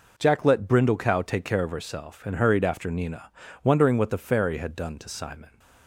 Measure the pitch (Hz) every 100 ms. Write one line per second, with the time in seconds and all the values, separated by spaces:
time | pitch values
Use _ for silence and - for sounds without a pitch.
0 | _ _ 147 147 147 117 98 123 123 107
1 | 120 92 92 101 - 101 85 80 - 80
2 | 76 - 104 87 117 101 95 82 90 85
3 | 87 78 - - - - 131 147 143 120
4 | 107 98 - 120 92 76 80 80 82 76
5 | - - 71 76 - _ _ _